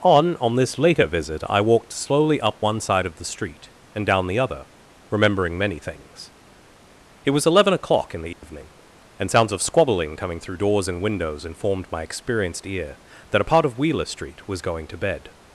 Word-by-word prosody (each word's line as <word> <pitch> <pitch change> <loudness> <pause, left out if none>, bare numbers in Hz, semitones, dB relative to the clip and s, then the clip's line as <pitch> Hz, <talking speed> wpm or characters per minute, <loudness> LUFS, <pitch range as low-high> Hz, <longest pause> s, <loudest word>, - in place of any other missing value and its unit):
On 175 -1 +6
on 120 -1 0
this 130 0 +1
later 165 +1 +5
visit 80 -2 -5
I 100 - +3
walked 115 +2 +2
slowly 150 +1 +2
up 105 -1 -1
one 110 +1 0
side 95 -3 +1
of 85 -4 -7
the - - -14
street, - - -9 0.2
and 105 0 -5
down 95 -2 +3
the 110 - -1
other, 70 - -2 0.4
remembering 100 -5 +2
many 100 -3 -1
things. - - -14 0.9
It 140 - +3
was 145 +3 +2
eleven 200 +3 +7
o'clock 170 - 0
in 85 - -8
the 80 - -9
evening, 85 - -16 0.5
and 95 -2 -3
sounds 115 -2 +5
of 100 - -1
squabbling 155 - +2
coming 85 0 -7
through 90 +2 -11
doors 100 0 +1
and 90 0 -7
windows 85 -7 -4
informed 95 +3 -4
my 80 -1 -6
experienced 95 +2 -4
ear 95 -1 -7 0.3
that - - +3
a - - 0
part 165 +1 +5
of 130 -5 -2
Wheeler 150 0 0
Street - - -11
was 95 -3 -6
going 80 -1 -6
to - - -13
bed. - - -5
105 Hz, 195 wpm, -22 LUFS, 90-130 Hz, 0.9 s, eleven